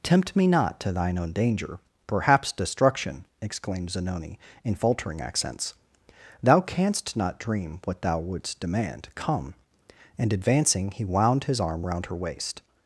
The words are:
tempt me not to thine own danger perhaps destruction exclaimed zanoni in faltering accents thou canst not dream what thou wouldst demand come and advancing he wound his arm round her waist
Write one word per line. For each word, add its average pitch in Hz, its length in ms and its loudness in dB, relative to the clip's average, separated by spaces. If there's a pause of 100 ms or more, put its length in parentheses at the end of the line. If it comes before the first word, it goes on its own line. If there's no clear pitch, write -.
tempt 180 320 4
me 190 120 4
not 160 320 2
to 101 120 -2
thine 90 260 0
own 85 140 -4
danger 98 480 -2 (280)
perhaps 135 440 4
destruction 95 760 0 (160)
exclaimed 92 500 -6
zanoni 90 480 -6 (240)
in 107 120 0
faltering 95 480 0
accents - 540 -6 (680)
thou 147 180 8
canst - 560 -2
not 95 240 -2
dream 90 440 -4
what - 180 -4
thou 82 180 0
wouldst 87 400 -6
demand 87 540 -4
come 117 400 -4 (640)
and 113 160 2
advancing 98 600 2
he 117 120 -6
wound 107 400 4
his 127 160 -2
arm 82 260 -2
round 87 220 -2
her 90 80 -8
waist - 460 -8 (240)